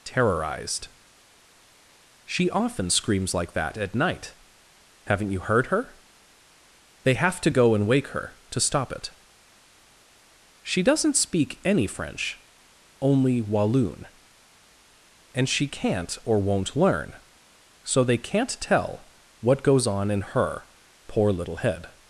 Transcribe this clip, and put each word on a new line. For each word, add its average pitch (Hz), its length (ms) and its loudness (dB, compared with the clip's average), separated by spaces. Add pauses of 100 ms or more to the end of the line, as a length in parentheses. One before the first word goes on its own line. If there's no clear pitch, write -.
"Terrorized. 78 840 -2 (1400)
She - 240 -2
often 196 400 -2
screams 95 440 0
like 87 200 -4
that 80 240 -6
at 104 180 -6
night. 139 400 -4 (720)
Haven't 101 240 -2
you 92 100 -2
heard 113 260 2
her? 226 300 -4 (1040)
They 131 120 4
have 180 260 -2
to - 80 2
go 120 260 6
and 104 140 2
wake 139 200 2
her, - 300 -10 (120)
to 127 100 -4
stop - 320 -2
it. - 200 -12 (1500)
She - 200 -2
doesn't 285 340 2
speak - 480 0
any 170 220 2
French; - 540 -8 (640)
only 131 400 2
Walloon. 104 640 0 (1300)
And 127 140 0
she 143 200 -2
can't 123 580 -4
or 110 140 2
won't 98 380 0
learn, 135 400 0 (680)
so 127 220 2
they 120 120 2
can't - 440 -4
tell - 460 -2 (340)
what 131 220 2
goes 135 240 4
on 101 240 0
in 101 100 0
her - 480 -2 (380)
poor 104 260 2
little 85 240 -4
head." 85 380 -4 (180)